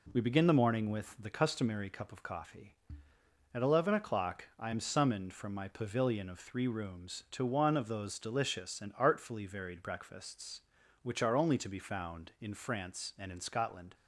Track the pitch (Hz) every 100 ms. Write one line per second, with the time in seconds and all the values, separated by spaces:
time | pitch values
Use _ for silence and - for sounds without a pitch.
0 | - 123 113 139 170 147 117 113 107 107
1 | - - 104 - - - 120 107 98 -
2 | 104 104 - 87 82 - 101 _ _ -
3 | - _ _ _ _ 123 131 160 170 208
4 | 208 104 90 - - - 113 113 - 151
5 | 139 104 92 - 104 98 98 - 107 120
6 | 127 107 92 87 - 127 127 110 101 90
7 | 90 - - - 131 135 151 151 110 110
8 | 101 - 113 127 139 - 90 - 104 -
9 | 135 151 - 110 98 101 92 87 98 87
10 | - 92 - - - - _ _ _ _
11 | 123 - 117 127 165 123 104 98 - 98
12 | 85 85 82 _ 110 101 - 110 92 -
13 | - - 95 87 - 120 113 95 90 -